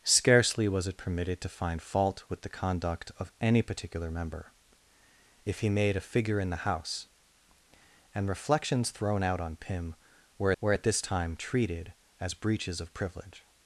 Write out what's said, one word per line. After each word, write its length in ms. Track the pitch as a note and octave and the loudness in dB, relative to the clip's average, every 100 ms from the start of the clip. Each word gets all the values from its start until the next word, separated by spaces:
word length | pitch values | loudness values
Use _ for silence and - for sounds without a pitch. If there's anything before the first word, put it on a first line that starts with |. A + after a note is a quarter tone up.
Scarcely 640 | - - - B2 A#2+ - G#2+ | 4 4 8 8 6 2 2
was 200 | F#2+ F#2 | 2 -2
it 100 | - | -4
permitted 440 | - F2 F2 F2+ | -4 -2 -2 -4
to 80 | F#2+ | -6
find 320 | - F2+ D#2+ | -4 -2 -2
fault 420 | - G2 G2 F#2 - | 0 2 2 0 -8
with 140 | F2+ | -8
the 80 | - | -8
conduct 600 | - F#2+ F2+ E2+ E2+ - - | -4 -2 0 -2 -4 -8 -10
of 140 | F#2 _ | -10 _
any 220 | A2+ A#2 | 4 4
particular 480 | - - - E2+ E2 | 4 -6 -6 -6 -4
member, 420 | E2 E2 D#2 - _ _ _ _ _ _ _ _ _ | -4 -6 -8 -14 _ _ _ _ _ _ _ _ _
if 140 | - F#2 | -8 -2
he 100 | G#2+ | 0
made 260 | G2+ G#2 | 2 2
a 60 | F#2+ | 0
figure 380 | - B2 A2 G#2 | 0 -2 0 0
in 100 | F#2 | 0
the 80 | F2 | -2
house; 500 | G#2+ E2+ - - - _ _ _ _ _ _ - - _ _ | -2 -4 -4 -10 -12 _ _ _ _ _ _ -20 -20 _ _
and 140 | G2+ G2 | -4 -4
reflections 640 | G2 - D3+ - C3 A#2 | -4 0 0 2 0 0
thrown 320 | - G#2 G2+ | -2 0 2
out 160 | F#2 F2+ | 2 0
on 160 | E2 | -4
Pym 400 | D#2+ - F#2 E2+ - _ - _ - | -8 -6 -6 -6 -12 _ -20 _ 0
were 140 | G2 F#2 | 2 2
were 140 | G#2+ | 2
at 120 | G2 | 2
this 180 | A#2 G2+ | 2 0
time 340 | - F#2 E2 E2 | -2 -2 -2 -6
treated 560 | - B2+ G#2+ E2 E2+ - _ _ | -2 0 0 -4 -10 -18 _ _
as 140 | F#2 | -8
breaches 460 | - G#2+ A2 - E2 | -4 -2 0 -2 -8
of 140 | E2+ | -10
privilege. 500 | - F#2+ F2 F#2 - _ _ | -6 -6 -6 -16 -20 _ _